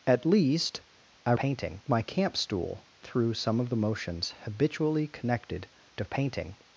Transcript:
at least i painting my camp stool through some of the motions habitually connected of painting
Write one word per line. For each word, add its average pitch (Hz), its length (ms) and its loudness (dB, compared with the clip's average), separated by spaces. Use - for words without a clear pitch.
at 123 180 4
least 165 560 4
i 120 100 6
painting 117 540 -2
my 117 140 2
camp - 340 -2
stool 90 500 -4
through 113 320 0
some 113 260 0
of 120 100 -2
the 120 60 0
motions 101 580 -2
habitually 151 640 0
connected 117 600 -4
of 92 80 -4
painting 98 460 -4